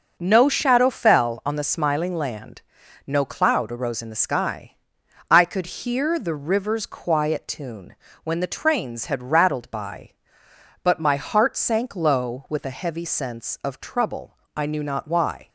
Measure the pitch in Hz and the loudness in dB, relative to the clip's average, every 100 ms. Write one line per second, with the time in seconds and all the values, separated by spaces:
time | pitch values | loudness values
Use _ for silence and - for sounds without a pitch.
0 | _ _ 180 220 277 - 269 247 254 - | _ _ 4 6 6 2 2 4 4 4
1 | 226 156 120 117 143 147 143 - 151 147 | 6 6 4 -2 -4 -2 -4 0 0 0
2 | 180 175 139 107 107 - _ _ - - | -2 -2 -4 -6 -12 -18 _ _ -20 -18
3 | - 143 139 - 190 233 110 120 123 113 | -2 0 0 2 2 2 -2 -4 -4 -4
4 | 113 107 - 156 175 80 - _ _ _ | -8 -6 -2 -2 -2 -6 -14 _ _ _
5 | _ _ _ 165 175 196 165 - 240 240 | _ _ _ 6 6 -2 -6 -8 -4 -2
6 | 302 339 180 151 143 196 196 220 - - | 0 -2 -2 -4 -2 -2 0 -4 -6 -10
7 | - 156 151 156 - - 135 110 92 - | -2 0 2 -2 -6 -10 -8 -10 -14 -20
8 | - - - 165 180 - 311 285 131 117 | -20 -12 -6 -2 -4 0 0 0 -2 -8
9 | - 135 127 156 180 131 - 110 101 - | -4 -4 2 4 4 2 -6 -8 -8 -10
10 | - _ _ _ _ - - _ 180 170 | -16 _ _ _ _ -20 -20 _ 0 2
11 | 160 139 - 208 220 - - 220 247 190 | 0 0 0 2 2 0 -2 -2 -2 0
12 | 156 135 123 127 - 151 135 127 175 160 | 2 2 0 -8 -6 -6 -4 -6 -6 -4
13 | 170 - 131 117 - - 139 - - 247 | -6 -4 -4 -6 -10 -6 -6 -8 -8 -4
14 | 208 92 65 _ _ - 151 151 147 139 | -2 -4 -12 _ _ -6 -4 -2 -4 -6
15 | - 170 135 69 - | -2 0 0 -4 -14